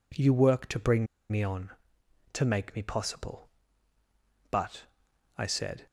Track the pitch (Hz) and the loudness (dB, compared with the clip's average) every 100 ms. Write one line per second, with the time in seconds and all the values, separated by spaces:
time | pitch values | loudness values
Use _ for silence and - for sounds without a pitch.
0 | _ - 139 127 131 127 - - 123 113 | _ 2 4 6 6 4 -2 -2 2 2
1 | 113 _ - 107 101 95 92 - _ _ | 0 _ -4 -2 -2 -4 -8 -16 _ _
2 | _ _ _ - 131 101 - 110 104 110 | _ _ _ -2 0 0 -2 -8 -4 -4
3 | 98 - - - - _ _ _ _ _ | -4 -8 -10 -12 -20 _ _ _ _ _
4 | _ _ _ _ _ 101 87 - - _ | _ _ _ _ _ -2 -2 -10 -20 _
5 | _ _ _ - 107 - 101 110 - | _ _ _ -8 -6 -4 -6 -8 -14